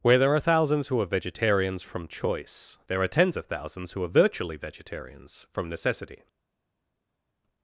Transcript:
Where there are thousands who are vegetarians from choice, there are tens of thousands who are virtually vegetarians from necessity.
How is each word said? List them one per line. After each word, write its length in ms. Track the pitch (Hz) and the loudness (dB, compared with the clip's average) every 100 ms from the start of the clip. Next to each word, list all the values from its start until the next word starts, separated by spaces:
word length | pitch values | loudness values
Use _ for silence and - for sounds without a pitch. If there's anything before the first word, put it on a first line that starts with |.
Where 160 | 120 127 | 6 6
there 160 | 135 | 6
are 60 | 151 | 4
thousands 500 | 170 165 151 147 135 | 4 2 4 0 0
who 140 | 127 | -2
are 40 | 92 | 0
vegetarians 760 | 92 92 - 113 98 95 92 | -2 -2 0 2 4 2 -4
from 260 | - 92 82 | -8 -10 -8
choice, 680 | - 92 85 - - - - _ | -4 -2 -2 -6 -10 -10 -14 _
there 160 | 95 | -2
are 60 | 95 | 0
tens 280 | 147 185 90 | 4 2 2
of 80 | |
thousands 480 | - 78 76 - 90 | -6 -8 -6 -8 -8
who 100 | 95 | -4
are 60 | 87 | 2
virtually 480 | 120 202 - 87 78 | 4 4 2 -6 -6
vegetarians 920 | 80 - - 82 64 71 67 - - | -10 -14 -12 -10 -10 -16 -16 -16 -8
from 160 | - 85 | -6 -4
necessity. 540 | 82 131 110 - - _ _ _ _ _ _ _ _ _ _ _ _ _ _ | -2 -2 -2 -8 -14 _ _ _ _ _ _ _ _ _ _ _ _ _ _